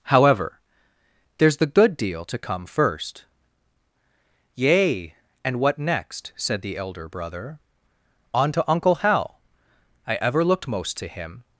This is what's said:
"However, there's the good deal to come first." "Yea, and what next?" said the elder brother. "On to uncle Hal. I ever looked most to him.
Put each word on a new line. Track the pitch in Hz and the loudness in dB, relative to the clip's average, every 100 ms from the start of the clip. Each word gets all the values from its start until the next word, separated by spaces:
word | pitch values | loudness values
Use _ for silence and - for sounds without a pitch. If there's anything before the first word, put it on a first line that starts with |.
"However, | - 135 143 107 82 _ _ _ _ _ _ _ _ - | 4 6 6 4 -2 _ _ _ _ _ _ _ _ 2
there's | 156 147 | 2 4
the | |
good | 151 196 220 | 2 4 4
deal | 160 101 82 | 2 -4 -4
to | 87 120 | -8 -10
come | - 90 90 | -6 -8 -4
first." | - 135 78 - - _ _ _ _ _ _ _ _ _ _ _ _ _ - | 0 0 0 -12 -14 _ _ _ _ _ _ _ _ _ _ _ _ _ -2
"Yea, | 131 180 190 104 82 _ _ _ | 2 4 2 -2 -8 _ _ _
and | 131 123 | -6 0
what | 135 147 | 0 0
next?" | 151 139 - - - - | -4 -4 -6 -16 -16 -10
said | - 104 | -6 -4
the | 98 82 | -4 -8
elder | 95 87 80 | -8 -10 -12
brother. | 92 85 87 120 156 _ _ _ _ _ _ _ | -10 -8 -10 -12 -16 _ _ _ _ _ _ _
"On | 123 147 | 0 0
to | 156 156 | 0 0
uncle | 165 185 170 | 2 2 2
Hal. | 208 175 - _ _ _ _ _ _ _ - | 2 2 -2 _ _ _ _ _ _ _ -6
I | 110 | -2
ever | 120 139 | 0 0
looked | 170 185 - | 2 0 -2
most | 104 85 - | -4 -6 -8
to | 92 | -12
him. | - 82 113 _ | -10 -12 -14 _